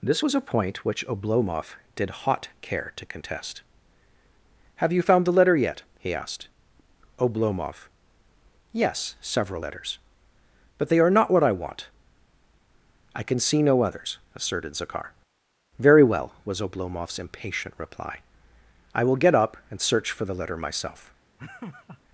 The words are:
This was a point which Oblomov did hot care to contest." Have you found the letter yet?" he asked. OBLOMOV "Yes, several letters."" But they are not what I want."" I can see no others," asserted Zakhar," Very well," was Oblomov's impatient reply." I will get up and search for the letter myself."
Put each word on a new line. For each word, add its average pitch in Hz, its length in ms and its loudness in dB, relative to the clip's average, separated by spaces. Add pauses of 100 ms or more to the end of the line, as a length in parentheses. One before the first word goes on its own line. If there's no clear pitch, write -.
This 127 200 0
was 285 140 0
a 269 60 2
point 98 440 -2
which 156 240 -4
Oblomov 104 680 -2 (220)
did 98 140 -4
hot - 380 -4 (120)
care - 340 -6
to - 100 -14
contest." - 580 -12 (1120)
Have 160 160 0
you 180 100 2
found 180 220 6
the 180 80 2
letter 180 240 6
yet?" 104 260 -2 (160)
he 87 160 -6
asked. - 320 -10 (720)
OBLOMOV 107 720 -2 (800)
"Yes, - 500 -4
several 95 400 -4
letters."" - 400 -10 (800)
But 147 120 -2
they 165 100 4
are 165 100 6
not 208 200 4
what 175 140 6
I 120 80 4
want."" - 360 -8 (1300)
I - 100 -8
can 123 160 -2
see 151 220 2
no 135 220 4
others," - 340 -6 (160)
asserted 80 420 -6
Zakhar," - 380 -8 (680)
Very 143 240 10
well," 90 300 2 (100)
was 98 160 -6
Oblomov's 90 580 -6
impatient - 600 -10
reply." - 420 -12 (760)
I 120 120 0
will 131 100 4
get 160 180 4
up 110 220 2 (140)
and 101 100 -14
search - 320 0
for 110 140 -6
the 95 80 -6
letter 85 240 -6
myself." - 560 -10 (1000)